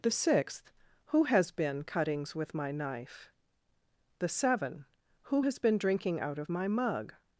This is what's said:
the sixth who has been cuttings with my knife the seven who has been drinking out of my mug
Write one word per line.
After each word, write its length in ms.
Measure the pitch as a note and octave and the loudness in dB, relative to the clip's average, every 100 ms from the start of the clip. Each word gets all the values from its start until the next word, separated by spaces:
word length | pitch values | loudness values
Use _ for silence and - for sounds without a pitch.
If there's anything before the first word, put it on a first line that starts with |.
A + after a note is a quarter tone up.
the 60 | A#3 | 0
sixth 600 | - E4+ G3+ - - - _ - _ - | 0 4 4 2 -10 -18 _ -20 _ 0
who 180 | D4+ | 2
has 260 | C#4+ A#3 F3 | 4 4 2
been 320 | - D3+ C#3 | 0 -2 -2
cuttings 500 | D3 F3+ D#3 D3 D3 | -4 -2 0 -2 -4
with 220 | D#3+ D3+ | -6 -4
my 160 | D#3 C#3+ | -4 -4
knife 580 | D3 C#3+ B2 B2 - - _ _ _ _ _ _ _ _ _ | -4 -4 -6 -10 -16 -20 _ _ _ _ _ _ _ _ _
the 100 | F3 | -2
seven 580 | - C4 A#3+ C3+ C#3 - _ _ _ | 2 2 2 -2 -6 -16 _ _ _
who 200 | - C#4 | -2 2
has 180 | C#4 - | 2 2
been 180 | A#3 G#3+ | 2 4
drinking 440 | F#3+ F#3+ F#3+ E3 | 2 0 0 -2
out 180 | C#3+ D3 | -4 -4
of 140 | D3+ | -4
my 180 | F3 F#3+ | -2 0
mug 460 | A3 B3 B2+ G#2+ - _ | 0 0 -2 -6 -14 _